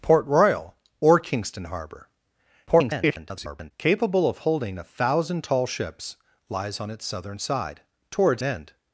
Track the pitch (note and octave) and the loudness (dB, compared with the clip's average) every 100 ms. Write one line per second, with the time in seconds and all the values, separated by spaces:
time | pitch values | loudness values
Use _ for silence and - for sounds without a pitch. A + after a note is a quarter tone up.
0 | - D#3 C3+ D3 G3+ F#2+ E2 _ _ _ | 6 4 4 4 4 2 -6 _ _ _
1 | D3+ E3 - B2+ G2+ - E2+ F2 D#2 - | 6 6 4 -4 -4 -10 -10 -8 -10 -16
2 | - _ _ _ _ _ - E3 C3 C#3+ | -20 _ _ _ _ _ 4 4 4 0
3 | D3+ G#2+ D#2+ F#2 D2+ D2 D#2+ - D#3 G#3+ | -2 -2 -12 -12 -12 -12 -16 -2 0 2
4 | A3+ F#3 D#3 - D#3+ D#3+ A2 F#2 E2 - | 2 2 0 0 -2 -2 -4 -8 -12 -2
5 | B2 D3+ D#3+ F3 - C3 B2+ - F2+ - | 0 0 -2 -6 0 0 0 -4 -8 -8
6 | - - _ _ _ F#2+ G2+ G2 G#2 A2 | -16 -16 _ _ _ -6 -6 -8 -10 -10
7 | - G2 F#2+ G#2 - C3+ E2 D2 _ _ | -10 -10 -10 -10 -6 -4 -6 -12 _ _
8 | _ - F#3 A#2 C3+ G2 D2 _ _ | _ 0 2 2 -4 -6 -12 _ _